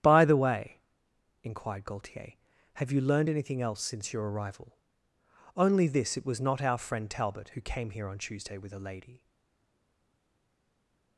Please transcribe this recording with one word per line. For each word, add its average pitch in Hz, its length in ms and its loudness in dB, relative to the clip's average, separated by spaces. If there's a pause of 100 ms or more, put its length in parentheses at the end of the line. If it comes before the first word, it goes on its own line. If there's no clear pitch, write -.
"By 156 240 10
the 151 120 6
way," 123 420 -2 (640)
inquired 101 420 -8
Gaultier, - 480 -12 (420)
"have 131 160 -4
you 139 100 2
learned 143 280 4
anything 143 340 -2
else 113 220 -4
since - 300 -8
your 107 160 -4
arrival?" 101 480 -8 (800)
"Only 190 300 6
this 135 280 0
it - 100 -6
was 123 140 -2
not 131 220 0
our 127 160 2
friend 107 340 -6
Talbot 101 380 -4
who - 120 -10
came 113 300 -6
here 104 160 -8
on 95 100 -8
Tuesday 101 400 -10
with 98 140 -12
a 101 80 -12
lady." 98 460 -14 (1900)